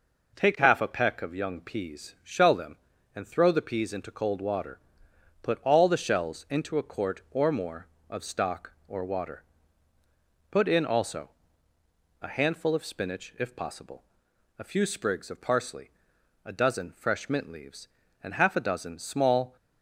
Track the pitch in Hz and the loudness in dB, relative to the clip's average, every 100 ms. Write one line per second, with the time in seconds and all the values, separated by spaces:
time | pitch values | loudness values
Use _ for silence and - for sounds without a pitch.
0 | _ _ _ - 202 196 139 113 107 - | _ _ _ 2 2 6 6 6 2 0
1 | 117 - 90 90 98 85 - 113 85 73 | 0 0 -8 -4 -6 -6 -8 -8 -8 -12
2 | - _ - - 180 101 78 80 _ _ | -18 _ -10 6 6 6 -2 -16 _ _
3 | _ - 98 - 175 156 - 113 107 101 | _ -14 -6 4 4 4 -2 -4 -2 -6
4 | - - 110 98 98 101 71 - _ _ | -10 -4 -2 -2 -2 -2 -4 -14 _ _
5 | - _ _ _ - 113 131 151 180 175 | -20 _ _ _ -4 -2 4 6 6 2
6 | - 98 82 80 - 143 - 151 - - | 2 0 0 -8 -6 -6 -2 -4 -4 -2
7 | 98 95 _ 127 151 135 87 82 - _ | -2 -2 _ 0 0 0 -4 -8 -16 _
8 | _ 107 - - 95 87 - _ _ 98 | _ -10 -8 -2 -2 -2 -12 _ _ -8
9 | 92 95 87 - _ _ _ _ _ _ | -4 -4 -6 -12 _ _ _ _ _ _
10 | _ _ _ _ _ 196 190 170 151 117 | _ _ _ _ _ 0 4 2 4 2
11 | 104 82 73 _ _ _ _ _ _ _ | 0 -6 -12 _ _ _ _ _ _ _
12 | _ _ - - 147 160 165 156 - - | _ _ -8 0 0 0 0 -2 -4 -8
13 | 92 92 - - 123 - 78 - - 65 | -6 -6 -12 -8 -8 -4 -8 -8 -18 -20
14 | _ _ _ _ _ - 110 190 202 - | _ _ _ _ _ -18 -4 -2 -2 0
15 | 110 90 - 90 - 123 - 69 67 _ | -2 -2 -6 -8 0 0 0 -14 -16 _
16 | _ _ _ _ - 98 127 120 87 - | _ _ _ _ -16 0 0 0 -10 -4
17 | 117 104 - 143 - 82 71 - - _ | -2 -2 -2 -4 -4 -16 -16 -18 -20 _
18 | _ _ 95 95 185 165 110 87 87 85 | _ _ -12 2 2 2 -2 -4 -6 -12
19 | - 143 135 127 127 _ _ _ | -6 2 4 4 0 _ _ _